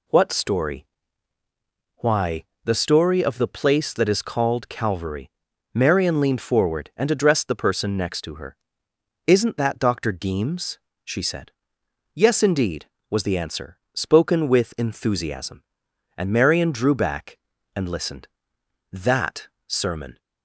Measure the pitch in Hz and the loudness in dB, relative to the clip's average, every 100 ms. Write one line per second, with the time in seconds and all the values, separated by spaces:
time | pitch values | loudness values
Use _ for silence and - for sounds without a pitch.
0 | _ 160 196 - - 95 78 67 _ _ | _ 2 4 -2 -2 -2 -2 -6 _ _
1 | _ _ _ _ _ _ _ _ _ _ | _ _ _ _ _ _ _ _ _ _
2 | 120 107 87 80 - _ 113 113 - 151 | 0 0 0 -4 -10 _ -4 -2 4 4
3 | 175 185 151 120 120 - 143 147 - - | 4 2 -2 -2 -4 0 0 2 0 -2
4 | 104 101 - - 117 120 - - 110 92 | 0 0 -4 -2 0 -2 -6 -4 -4 -2
5 | 82 73 65 _ _ _ _ 113 131 190 | -6 -10 -12 _ _ _ _ 2 4 4
6 | 185 156 143 127 - 120 90 80 71 - | 2 2 0 -2 0 2 2 -2 -8 -6
7 | 139 147 147 156 - 117 104 92 101 98 | -4 2 2 2 -2 -2 0 0 -2 -2
8 | 87 - - 76 69 _ _ _ _ _ | -4 -6 -12 -12 -14 _ _ _ _ _
9 | _ _ - 190 226 - 139 - 123 120 | _ _ 2 4 4 0 -4 2 0 0
10 | 113 92 98 95 117 175 - - _ _ | -4 -2 -2 -2 -2 -4 -8 -12 _ _
11 | - - 87 69 - _ _ _ _ _ | -10 -6 -6 -8 -14 _ _ _ _ _
12 | _ - 214 226 208 151 110 76 - _ | _ 2 2 4 2 2 0 -2 -12 _
13 | _ 107 104 92 80 - - _ _ - | _ -4 -2 -2 -4 -8 -12 _ _ -12
14 | - 156 165 170 147 123 113 - 117 - | 4 4 6 0 4 2 2 -4 -6 -4
15 | 113 98 82 67 - - _ _ _ _ | -4 -2 -4 -8 -12 -16 _ _ _ _
16 | _ - 95 113 135 170 170 123 131 127 | _ -8 0 4 4 4 0 2 0 2
17 | 87 71 - - _ _ _ - 90 85 | -2 -4 -12 -20 _ _ _ -6 -4 -6
18 | - 69 - _ _ _ _ _ _ 95 | -6 -10 -18 _ _ _ _ _ _ -4
19 | 104 127 85 - - _ _ - 98 82 | 0 0 -2 -8 -20 _ _ -6 -4 -6
20 | 67 62 _ _ | -10 -16 _ _